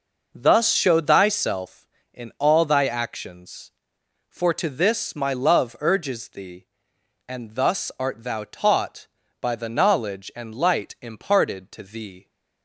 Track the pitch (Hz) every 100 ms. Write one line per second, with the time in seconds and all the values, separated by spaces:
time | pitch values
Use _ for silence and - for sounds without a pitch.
0 | _ _ _ 123 131 208 - - 185 165
1 | 151 160 208 - 117 95 92 _ _ _
2 | _ - 117 _ 147 160 156 143 139 120
3 | 120 - 98 90 90 - - _ _ _
4 | _ _ _ - 180 160 160 131 190 233
5 | - 151 139 131 139 170 123 - 151 190
6 | 135 117 - - 92 90 _ _ _ _
7 | _ _ - 127 113 110 139 190 - -
8 | 131 117 117 110 107 - 214 151 101 -
9 | - _ _ _ 123 117 113 120 190 170
10 | 107 98 98 - 113 113 175 135 - -
11 | 120 110 - 202 139 95 95 - 98 110
12 | 104 92 _ _ _ _